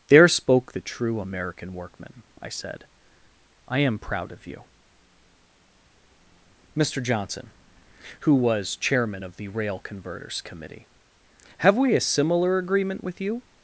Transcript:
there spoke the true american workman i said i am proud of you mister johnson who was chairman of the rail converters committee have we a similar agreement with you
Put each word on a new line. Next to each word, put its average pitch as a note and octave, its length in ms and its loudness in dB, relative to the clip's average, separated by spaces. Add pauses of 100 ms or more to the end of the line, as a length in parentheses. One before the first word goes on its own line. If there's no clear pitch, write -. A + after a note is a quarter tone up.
there D#3 180 12
spoke - 460 2
the F#2+ 80 -6
true A#2 380 -4
american F#2 540 -8
workman F2+ 500 -14 (180)
i - 80 -12
said - 360 -10 (800)
i B2+ 120 -2
am B2 200 0
proud F#2 320 -6
of - 160 -16
you - 160 -14 (2000)
mister D3+ 280 0
johnson A2+ 500 -4 (720)
who D3+ 120 4
was A2+ 420 2
chairman A2 480 -2
of F2+ 140 -14
the G#2 140 -10
rail G#2 280 -4
converters F#2 640 -10
committee - 460 -16 (680)
have G3+ 180 4
we B3+ 180 2
a B2+ 60 2
similar F3 580 0
agreement F#3+ 460 -2
with F3+ 160 -10
you G#3+ 220 -6 (220)